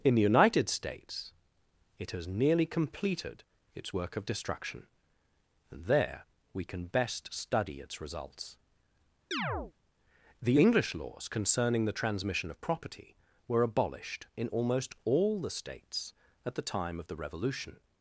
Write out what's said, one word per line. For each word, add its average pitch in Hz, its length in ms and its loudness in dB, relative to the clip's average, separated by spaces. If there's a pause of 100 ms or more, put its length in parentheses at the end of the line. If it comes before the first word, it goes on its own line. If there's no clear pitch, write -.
In 131 120 6
the 104 120 8
United 147 400 6
States - 640 -8 (680)
it 98 100 -8
has 85 180 -6
nearly 143 380 2
completed 165 800 -4 (320)
its - 180 -10
work 90 240 -4
of 104 100 -4
destruction, - 640 -6 (840)
and 73 120 -14
there 92 420 0 (280)
we 95 100 -2
can 87 220 -6
best - 480 -2
study 98 480 -2
its - 180 -12
results. 73 580 -10 (1800)
The 120 160 6
English 208 380 6
laws 67 320 -8
concerning 117 580 2
the 104 140 -2
transmission 98 520 -2
of 82 100 -12
property - 560 -6 (320)
were 117 140 4
abolished 107 640 0 (100)
in 117 100 -2
almost 120 460 0 (100)
all 190 380 2
the 107 80 -4
States - 640 -10 (320)
at - 120 -4
the - 120 -4
time 87 320 -2
of 80 80 -10
the 82 80 -6
Revolution. 85 640 -4 (220)